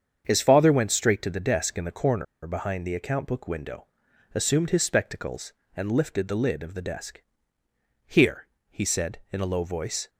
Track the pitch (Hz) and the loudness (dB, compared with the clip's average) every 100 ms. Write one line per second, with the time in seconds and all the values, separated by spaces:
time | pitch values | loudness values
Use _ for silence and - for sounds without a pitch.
0 | _ _ - 107 - 139 156 139 107 - | _ _ 0 2 8 8 8 4 2 2
1 | 123 101 101 92 101 110 - - 85 - | 2 2 -2 -4 -2 0 -2 -4 -8 -2
2 | 143 113 71 _ 80 90 101 92 90 87 | 0 0 -4 _ -8 -6 -4 -4 -4 -6
3 | - 139 147 123 - 82 - 62 _ _ | -4 -6 -4 -6 -4 -8 -8 -12 _ _
4 | _ _ _ - - 147 170 175 - 117 | _ _ _ -4 0 0 2 0 2 0
5 | - - 71 62 - _ _ - 101 120 | 0 -8 -8 -10 -14 _ _ -8 0 0
6 | 156 101 95 104 131 73 82 95 90 82 | 0 -4 -2 -2 -2 -4 -8 -8 -8 -10
7 | - - _ _ _ _ _ _ _ _ | -12 -18 _ _ _ _ _ _ _ _
8 | _ - 110 - - _ _ - 101 - | _ 4 4 4 -20 _ _ -6 -2 -2
9 | 82 - _ 98 95 90 87 87 80 - | -4 -8 _ -6 -2 -2 -2 -6 -6 -8
10 | - | -10